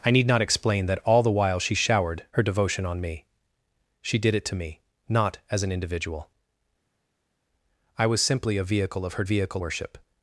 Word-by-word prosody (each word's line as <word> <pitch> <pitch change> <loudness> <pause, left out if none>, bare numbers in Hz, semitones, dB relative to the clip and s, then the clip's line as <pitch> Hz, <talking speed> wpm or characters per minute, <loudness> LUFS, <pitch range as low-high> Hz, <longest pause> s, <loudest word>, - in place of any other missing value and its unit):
I 120 - +4
need 125 0 +6
not 120 -3 +5
explain 100 -2 +2
that 95 -1 -1
all 115 +2 +6
the 115 -2 +2
while 100 -3 +2
she 100 +4 0
showered 90 -5 +2
her 115 - +2
devotion 100 -2 0
on 90 0 -5
me 80 -3 -8 0.8
she - - -1
did 110 0 +2
it 105 -2 -1
to - - -3
me 80 -3 -9 0.3
not 110 -5 +1
as 105 -1 0
an 95 - -3
individual. 85 -4 -6 1.7
I 115 - +3
was 115 -2 +3
simply 125 -7 +1
a 95 - -1
vehicle 95 -1 -2
of 90 0 -7
her 105 - -1
vehicle 95 -2 -2
worship. 85 -3 -6
100 Hz, 190 wpm, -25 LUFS, 90-110 Hz, 1.7 s, need